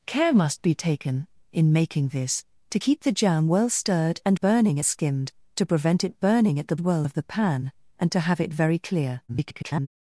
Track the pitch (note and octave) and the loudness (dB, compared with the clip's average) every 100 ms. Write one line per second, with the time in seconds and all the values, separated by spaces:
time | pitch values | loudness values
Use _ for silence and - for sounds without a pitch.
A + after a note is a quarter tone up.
0 | - C4 E4 A#3+ D#3 - F3 D3+ E3+ D3 | -4 0 2 4 2 0 -2 0 -2 -4
1 | C#3+ C3 D#3 - _ F3 D#3+ D#3 E3 D#3 | -2 -4 -6 -18 _ 0 2 4 2 -2
2 | C#3 C3+ C3 - - _ _ G3+ - D4 | -2 -4 -4 -6 -8 _ _ -4 0 0
3 | C#4 G3+ G3+ D#3+ D#3+ F#3 A#3+ - - F3 | 0 0 2 2 2 2 0 -2 -2 0
4 | D#3+ E3+ G3 G3 F#3+ A#3 G#3+ C#3+ - - | 0 -2 0 2 2 4 2 2 -2 -2
5 | D3+ C#3 C3+ _ - - F#3+ E3 D#3+ F3 | -2 -2 -6 _ -16 -6 0 2 2 0
6 | G3 - F#3+ A#3 G#3 C#3+ - D3+ F3 E3 | -2 -2 2 4 2 0 -2 -2 0 0
7 | D3 - - G#3+ G3+ C3+ C#3 _ - - | 0 -4 -6 -2 0 0 -4 _ -20 -4
8 | F3 F#3 D#3+ F3 E3 D#3 D#3+ E3 - F3 | -2 0 0 -2 -2 0 0 0 -2 -2
9 | C3+ B2 - A#2 - - - C#3 C#3 _ | -2 -6 -6 -6 -6 -10 -6 -4 -4 _